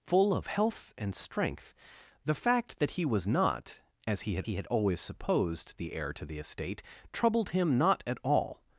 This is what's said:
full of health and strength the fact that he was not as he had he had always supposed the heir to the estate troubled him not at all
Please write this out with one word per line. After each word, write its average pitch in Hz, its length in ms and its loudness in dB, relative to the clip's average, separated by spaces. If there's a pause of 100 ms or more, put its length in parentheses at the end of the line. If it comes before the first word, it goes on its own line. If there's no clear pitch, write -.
full 190 280 4
of 107 140 0
health - 500 -2
and 98 180 -2
strength - 580 -4 (520)
the 147 100 0
fact - 440 0
that 147 120 0
he 175 140 -2
was 104 220 2
not 120 540 0 (260)
as 107 140 -2
he 101 140 -2
had 90 120 -4
he 104 140 -4
had 87 120 -6
always 104 340 2
supposed 90 760 -2
the 82 160 -6
heir 76 200 -4
to - 140 -10
the 76 120 -8
estate - 440 -6 (300)
troubled 226 380 2
him 165 280 4
not 175 280 2
at 123 160 -2
all - 400 0 (160)